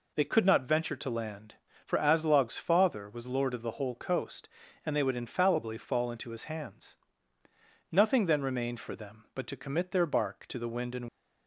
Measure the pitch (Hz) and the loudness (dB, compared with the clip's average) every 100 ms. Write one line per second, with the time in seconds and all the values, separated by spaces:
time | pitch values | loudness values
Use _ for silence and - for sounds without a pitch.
0 | _ - 139 233 190 156 131 156 - 131 | _ -4 2 4 6 4 4 0 0 -4
1 | 135 117 110 104 110 - _ _ - 165 | -2 -2 -4 -8 -16 -20 _ _ -2 2
2 | 151 160 156 147 120 - - 170 190 110 | 4 4 6 4 4 -6 0 4 4 0
3 | 104 117 120 131 135 123 117 - 135 120 | -10 -10 -4 0 0 -2 -6 -4 -4 -4
4 | - 175 113 - - - - _ - 147 | -2 -2 -2 -10 -14 -20 -20 _ -4 0
5 | 135 123 120 - 185 165 113 110 - 123 | 2 0 -4 2 2 2 -2 -8 -2 -2
6 | 123 120 120 113 - 160 127 110 - - | -2 -6 -8 -8 -8 -8 -8 -12 -18 -18
7 | _ _ _ _ _ _ _ _ _ 165 | _ _ _ _ _ _ _ _ _ 2
8 | 226 254 180 147 135 127 120 120 - 107 | 4 4 2 2 2 -2 -2 -6 -8 -10
9 | 104 107 _ - 127 123 139 147 180 185 | -10 -14 _ -8 -6 -8 -4 -4 -2 0
10 | 165 127 101 - - 123 117 120 123 123 | 2 2 0 -6 -10 -6 -4 -4 -4 -6
11 | 120 _ _ _ | -8 _ _ _